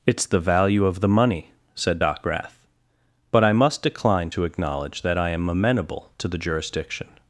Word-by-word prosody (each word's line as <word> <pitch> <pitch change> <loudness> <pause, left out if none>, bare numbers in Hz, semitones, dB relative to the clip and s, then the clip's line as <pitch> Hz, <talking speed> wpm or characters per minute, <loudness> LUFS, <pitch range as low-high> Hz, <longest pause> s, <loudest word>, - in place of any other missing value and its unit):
"It's - - +2
the 95 - +1
value 95 +3 +3
of 95 -1 0
the 100 - +2
money," 105 -4 +2 0.2
said - - -1
Dockwrath, - - -2 0.7
"but 115 - +5
I 105 -1 +6
must 140 +6 +3
decline 95 - 0
to 90 +1 -3
acknowledge 75 -4 -5
that 90 0 0
I 85 -1 0
am 85 +1 -3
amenable 100 +5 -1
to - - -4
the 90 0 -5
jurisdiction." 80 -1 -5
90 Hz, 175 wpm, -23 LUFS, 85-105 Hz, 0.7 s, I